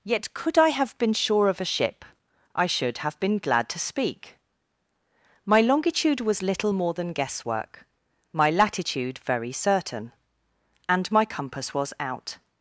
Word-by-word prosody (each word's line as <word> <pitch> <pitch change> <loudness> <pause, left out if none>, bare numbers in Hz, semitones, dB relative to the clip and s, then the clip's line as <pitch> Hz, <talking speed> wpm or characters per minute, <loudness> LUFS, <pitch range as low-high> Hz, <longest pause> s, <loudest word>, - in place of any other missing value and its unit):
Yet 220 0 -2
could 325 0 -3
I 320 0 +9
have 275 -6 -1
been 230 -2 +2
sure 210 -1 +3
of 190 -1 0
a - - -3
ship, - - -1 0.5
I 180 - +3
should 125 -8 -1
have 150 0 -5
been 200 +2 +1
glad 120 - +1
to 175 - -6
speak. 270 - -4 1.1
My 215 +2 +6
longitude 295 +2 +3
was 215 -4 -1
little 195 +2 0
more 175 -3 0
than 175 0 -5
guesswork; 120 -6 -5 0.5
my 155 -1 +4
latitude 165 -9 +1
very 120 -1 -3
certain; 130 - -1 0.8
and 180 +2 +1
my 215 0 +5
compass 135 - -7
was 140 0 -3
out. - - -6
185 Hz, 150 wpm, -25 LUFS, 140-215 Hz, 1.1 s, I